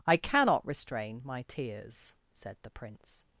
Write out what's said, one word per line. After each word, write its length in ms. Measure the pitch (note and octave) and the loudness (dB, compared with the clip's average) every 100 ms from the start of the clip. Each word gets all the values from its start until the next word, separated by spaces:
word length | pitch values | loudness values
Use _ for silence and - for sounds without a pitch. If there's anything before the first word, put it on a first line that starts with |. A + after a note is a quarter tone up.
| - | 6
I 100 | E3+ | 4
cannot 480 | - C#4 B3+ D3 | 6 6 6 4
restrain 560 | C3+ C#3+ - A#2+ G#2+ A#2 | 2 -4 -2 -4 -4 -8
my 200 | C3+ B2+ | -8 -8
tears," 720 | A#2+ - B2 G#2 - - - _ _ | -8 -6 -6 -6 -8 -8 -8 _ _
said 240 | - - G2 | -12 -12 -12
the 80 | A2 | -16
prince. 540 | - A2 G#2+ - - - _ | -14 -14 -12 -8 -8 -8 _